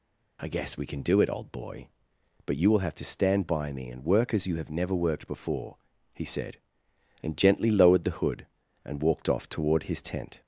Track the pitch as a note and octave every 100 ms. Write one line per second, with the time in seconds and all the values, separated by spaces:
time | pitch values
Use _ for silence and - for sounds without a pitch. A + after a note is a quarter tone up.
0 | _ _ _ _ D#2 E2 - - C#2+ D2
1 | C2+ G2+ F#2 A2 A2 - G#2 F#2+ - _
2 | _ _ _ _ - C#2+ F#2+ G#2+ F2+ -
3 | - - F#2+ G2 F2 D#2+ D2 C2+ B1 B1
4 | C#2+ G2+ A#2+ G#2+ F#2+ E2 D#2 D#2 F2+ F2+
5 | E2+ D#2 - D2 - C#2+ A1+ - _ _
6 | _ - D#2+ - G#1+ - _ _ _ _
7 | _ _ D2+ D2 G2 F#2+ A2+ G#2+ F2+ F2+
8 | E2+ - D#2 A#1+ - _ _ _ - C#2+
9 | D#2 D#2 - B1 - - D2+ D#2+ - F2
10 | - D2 A1 -